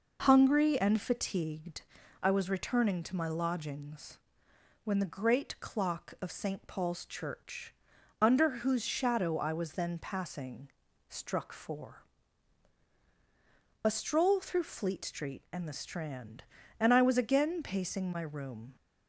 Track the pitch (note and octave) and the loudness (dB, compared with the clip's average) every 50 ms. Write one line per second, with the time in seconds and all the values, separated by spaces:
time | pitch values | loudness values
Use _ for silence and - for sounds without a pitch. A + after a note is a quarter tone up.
0 | _ _ _ _ - - C4 C4 C4+ C4 C#4+ D4 D4+ D4+ D4+ - G3 G3+ G#3+ G#3+ | _ _ _ _ 6 8 10 10 10 8 6 4 4 4 2 2 2 2 2 2
1 | - - A#3+ - - - - F#3 D#3+ D#3 D#3 D#3 D#3 D#3+ - - - _ - - | 2 0 0 0 0 -4 -2 -2 -2 -2 -6 -8 -10 -12 -14 -14 -16 _ -20 -20
2 | - - - _ - G3 G3 G3 F3+ F3+ G3 F3+ - - - A#3+ A#3 G#3+ F#3 F3 | -20 -20 -14 _ 0 2 2 2 0 0 -2 -4 -2 0 2 2 2 2 0 -2
3 | D#3 - F3+ F3 E3 D#3+ D#3+ E3 E3+ E3+ F3 E3+ D3+ D3+ C#3 D3 C#3+ D3 D3+ - | -4 -4 -4 -4 -2 -2 -2 -2 -2 -2 -2 -4 -4 -6 -8 -8 -10 -12 -12 -14
4 | - - - _ _ _ _ _ _ _ _ _ _ _ _ _ _ G#3+ G3+ G3 | -16 -18 -20 _ _ _ _ _ _ _ _ _ _ _ _ _ _ -2 0 0
5 | G3+ E3 - F#3+ G#3 A3+ A#3+ C#4 C#4 - - _ - - - A3+ F#3+ F3+ E3+ E3+ | 0 -2 -4 0 2 2 2 2 0 -6 -12 _ -12 -6 -4 -2 -2 0 -2 -4
6 | _ - - _ F#3+ F3 - - - G3 G3 G3 - - - G3+ F3+ F3 F3 - | _ -16 -10 _ -8 -8 -8 -4 -4 -4 -4 -6 -10 -10 -4 -2 -2 -2 -2 -6
7 | - _ - - - D3 - - _ - - - - - _ _ _ _ _ - | -10 _ -10 -8 -6 -8 -8 -8 _ -14 -14 -14 -14 -16 _ _ _ _ _ -20
8 | _ _ _ _ G#3+ A3+ B3+ C4 D#4+ D4+ B3 A#3+ A3 C4+ C4 A#3+ - - - - | _ _ _ _ 4 4 6 6 4 2 2 -2 -2 0 0 0 -2 -4 -4 -2
9 | C4 B3 A#3+ A3+ F#3+ E3+ D#3+ D3+ - D#3 D#3+ E3 E3+ D#3 - - F3 E3+ E3+ E3 | 0 0 2 2 0 0 0 0 -2 -2 -2 -2 -4 -4 -2 -4 -2 -2 -4 -6
10 | - - - F#3+ F3+ - - E3 C3 C3 A#2+ A#2 C#3 - _ _ _ _ _ _ | -6 -6 -6 -6 -6 -6 -8 -8 -8 -8 -10 -12 -14 -16 _ _ _ _ _ _
11 | _ _ - - - - - E3+ - - - - - - D3+ D3+ C#3 A2+ - - | _ _ -16 -14 -8 -4 -4 -4 -4 -6 -16 -14 -10 -10 -10 -10 -10 -14 -16 -20
12 | _ _ _ _ _ _ _ _ _ _ _ _ _ _ _ _ _ _ _ _ | _ _ _ _ _ _ _ _ _ _ _ _ _ _ _ _ _ _ _ _
13 | _ _ _ _ _ _ _ _ _ _ _ _ _ _ _ _ - A3 - - | _ _ _ _ _ _ _ _ _ _ _ _ _ _ _ _ -2 -2 -2 -2
14 | - - - D#4 F4 F#4+ G4+ F#4+ - - - F4+ D#4+ - - - - F#3+ G3 - | -6 0 2 4 4 6 4 2 0 -2 -2 -2 -2 -2 -8 -4 -4 -4 -2 -4
15 | - - - - D#3 C#3 C3+ - _ _ - F3+ E3+ D#3 C#3+ - - - - F3+ | -8 -10 -8 -6 -6 -6 -8 -10 _ _ -8 -6 -6 -6 -8 -10 -12 -8 -6 -6
16 | D#3+ D3+ C3+ B2+ A#2+ G#2+ A2 - - _ - - - - - _ A3 A#3 B3 B3+ | -6 -6 -6 -8 -10 -12 -16 -18 -20 _ -20 -20 -20 -20 -4 _ 4 6 8 8
17 | B3+ B3+ A#3 B3 A3+ - C4+ C#4 D4 D#4 F4+ F4 - - F#3+ G3 F3+ - - G3 | 8 6 6 4 4 4 4 4 4 2 0 -4 -4 -2 -2 -2 -2 -2 -4 -2
18 | F#3+ F3+ F3+ E3+ E3 D3+ D3 D3 C#3 C3+ B2 G#2+ A2+ B2+ C3 _ _ _ _ _ | -2 -2 -2 -4 -6 -6 -6 -6 -6 -6 -8 -10 -12 -14 -16 _ _ _ _ _
19 | _ | _